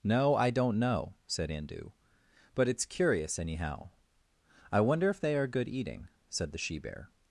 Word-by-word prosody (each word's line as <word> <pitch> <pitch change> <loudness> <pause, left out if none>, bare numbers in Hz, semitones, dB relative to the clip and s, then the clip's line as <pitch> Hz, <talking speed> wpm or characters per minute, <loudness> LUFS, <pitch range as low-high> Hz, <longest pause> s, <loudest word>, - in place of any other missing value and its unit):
"No 130 +7 +5
I 125 - +4
don't 125 -3 +2
know," 125 -1 0
said 80 -1 -2
Andoo. 75 -1 -9 0.6
"But 130 -1 +4
it's 125 -1 +1
curious, 170 - +1
anyhow." 80 -3 -6 0.8
"I 105 - +5
wonder 160 - +4
if 200 -1 -2
they 150 -4 +1
are 140 -1 +2
good 125 -1 -2
eating?" 130 -2 -6 0.2
said - - -3
the 80 - -9
she 80 -1 -3
bear. - - -12
125 Hz, 175 wpm, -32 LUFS, 80-135 Hz, 0.8 s, No